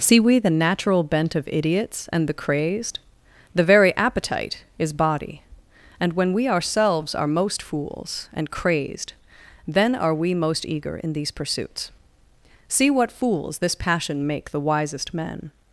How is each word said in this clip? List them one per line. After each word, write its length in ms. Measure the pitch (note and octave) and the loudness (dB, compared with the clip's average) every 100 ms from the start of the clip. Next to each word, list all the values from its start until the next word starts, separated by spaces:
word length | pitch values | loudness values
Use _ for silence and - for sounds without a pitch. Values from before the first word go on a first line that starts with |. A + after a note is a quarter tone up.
See 180 | - A#3 | 8 6
we 200 | A3+ B3+ | 8 4
the 100 | G#3 | 4
natural 540 | D#3+ E3 F#3+ G#3 F#3 | 2 2 2 2 2
bent 320 | D3+ D#3 D#3+ | 2 0 0
of 120 | D#3+ C#3+ | -2 -2
idiots 600 | D#3 D#3 F3+ A3+ - - | -2 0 0 -2 -8 -4
and 160 | E3+ D#3 | -2 -2
the 60 | |
crazed? 640 | D3+ - C#3+ D#3+ G3+ A#3 - - _ _ - _ | -2 -2 0 0 -4 -6 -12 -18 _ _ -20 _
The 100 | F3+ | 0
very 320 | E3+ G3+ F#3+ | 6 8 8
appetite 680 | - A3+ F#3 - B2+ - - - - | 4 0 -2 -4 -6 -6 -10 -16 -6
is 140 | D#3+ | -4
body; 500 | D3+ D#3+ D3+ - D3+ _ - _ - - - | 0 0 0 -6 -16 _ -20 _ -20 -20 -4
and 140 | F3 | -2
when 200 | E3 F#3 | 2 0
we 140 | F#3+ C4 | 2 2
ourselves 680 | F3+ - G#3+ G#3+ E3 D3 | 0 0 2 2 2 -2
are 140 | - D3 | -4 0
most 340 | D#3 G3+ - | 0 0 -4
fools, 640 | - D3 C#3+ - - - - | -6 -6 -6 -10 -10 -12 -10
and 160 | - D3+ | -8 -8
crazed, 640 | - F3+ D#3+ C3+ - - - _ - - - - | -4 0 0 -2 -10 -14 -16 _ -20 -20 -14 -2
then 260 | E3+ A3+ | 0 2
are 220 | B3+ E3 | 0 0
we 180 | D#3 F3 | 0 0
most 320 | F3+ D#3+ D#3+ | 0 -2 -2
eager 320 | - D#3 D3 - | -6 -6 -6 -8
in 160 | E3 | -6
these 160 | D3+ D3 | -6 -6
pursuits. 640 | - D3 - - - - - _ _ _ _ _ - _ | -8 -6 -6 -8 -10 -14 -16 _ _ _ _ _ -20 _
See 220 | - C#4 | 2 4
what 220 | C4+ A#3 | 4 0
fools 480 | - B3 F3 - D#3 | 0 0 0 -4 -4
this 180 | F3+ | -4
passion 500 | - F3+ E3+ - C#3+ | -2 0 0 -2 -2
make 280 | C#3+ D3 - | -2 -4 -4
the 80 | D3+ | -4
wisest 520 | D3 D3+ D3+ D3 - | 0 0 -2 -6 -8
men! 380 | E3 E3+ - D#3 _ _ | -6 -6 -8 -12 _ _